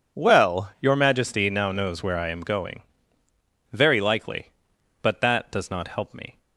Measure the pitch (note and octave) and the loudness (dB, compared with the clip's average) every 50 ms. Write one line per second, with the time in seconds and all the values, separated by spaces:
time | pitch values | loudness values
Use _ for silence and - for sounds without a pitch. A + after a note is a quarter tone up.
0 | _ _ _ C3+ D3+ A3+ A3 - A2 F#2 F2 F#2 G2 G2 - _ - C3+ C#3 C#3 | _ _ _ 0 4 6 8 8 6 4 2 -4 -6 -6 -10 _ 0 0 2 4
1 | C#3+ C#3 C3 B2+ A#2+ - - G#2+ G2 G2+ G2 G#2 G2+ G2 F#2+ G2 G2+ F#2 F2 E2 | 2 2 2 2 -2 -2 -2 -2 0 0 0 0 -2 -2 -2 -2 -4 -4 -4 -4
2 | - F#2+ F2+ E2+ E2+ E2 E2 E2+ F2 - G#2 G2+ E2+ - - - _ _ _ _ | -4 -4 -2 -2 -2 -4 -6 -8 -4 -4 -4 -4 -4 -8 -12 -16 _ _ _ _
3 | _ _ _ _ _ _ _ _ _ _ _ _ _ _ - G#2 C#3 D#3 C#3 G#2+ | _ _ _ _ _ _ _ _ _ _ _ _ _ _ 0 2 4 4 4 2
4 | G2 G#2 A2 G#2+ - - A2 - - _ _ _ _ _ _ _ _ _ _ _ | 2 0 0 -2 -4 -8 -10 -10 -12 _ _ _ _ _ _ _ _ _ _ _
5 | - A2+ G#2+ _ - A#2+ A#2+ A2+ - _ - G2+ F#2 - G2 F2+ E2 - - - | -2 -2 0 _ 0 0 0 0 -4 _ -8 -8 -6 -6 -8 -8 -8 -8 -8 -8
6 | G#2 _ - - - - _ _ _ _ _ | -8 _ -12 -18 -18 -18 _ _ _ _ _